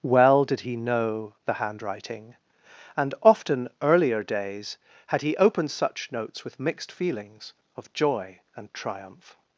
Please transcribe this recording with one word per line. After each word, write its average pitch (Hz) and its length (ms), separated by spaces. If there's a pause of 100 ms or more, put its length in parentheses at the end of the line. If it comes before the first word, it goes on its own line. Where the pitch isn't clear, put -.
Well 135 420
did 135 160
he 123 140
know 113 580 (120)
the - 80
handwriting, 107 840 (600)
and 139 280
often 147 460 (120)
earlier 143 420
days 101 540 (300)
had - 140
he 151 160
opened 175 340
such - 400
notes 113 340
with - 140
mixed - 320
feelings 110 640 (240)
of - 160
joy 101 460 (160)
and 104 180
triumph. 98 600 (220)